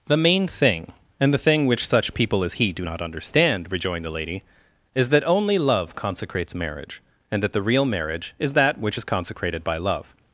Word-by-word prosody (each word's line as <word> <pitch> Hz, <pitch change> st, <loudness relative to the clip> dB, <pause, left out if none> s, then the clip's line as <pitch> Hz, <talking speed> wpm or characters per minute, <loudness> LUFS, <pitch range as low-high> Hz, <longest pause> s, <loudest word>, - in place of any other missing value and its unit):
"The 150 Hz, -1 st, +4 dB
main 175 Hz, +4 st, +4 dB
thing, 125 Hz, -, +1 dB, 0.3 s
and 140 Hz, +1 st, +4 dB
the -, -, +4 dB
thing 155 Hz, -1 st, +3 dB
which 120 Hz, -1 st, +2 dB
such 120 Hz, -3 st, +3 dB
people 105 Hz, -5 st, 0 dB
as 85 Hz, -, -3 dB
he 115 Hz, -6 st, +1 dB
do 90 Hz, +1 st, -7 dB
not 85 Hz, -1 st, -7 dB
understand," 90 Hz, -, +1 dB
rejoined 90 Hz, -2 st, -3 dB
the 80 Hz, -, -6 dB
lady, 80 Hz, +4 st, -6 dB, 0.5 s
"is 130 Hz, -2 st, +2 dB
that 150 Hz, 0 st, +4 dB
only 200 Hz, +3 st, +3 dB
love 130 Hz, -, +1 dB
consecrates -, -, -4 dB
marriage, 75 Hz, -5 st, -8 dB, 0.3 s
and 105 Hz, -1 st, -2 dB
that 105 Hz, -, -1 dB
the 105 Hz, -, -1 dB
real 130 Hz, +6 st, +3 dB
marriage 85 Hz, -, -4 dB
is 145 Hz, -2 st, -1 dB
that 145 Hz, 0 st, +4 dB
which 105 Hz, -2 st, -3 dB
is -, -, -6 dB
consecrated 85 Hz, -1 st, -3 dB
by 80 Hz, -1 st, -2 dB
love." 95 Hz, +2 st, -4 dB
105 Hz, 205 wpm, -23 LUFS, 85-140 Hz, 0.5 s, The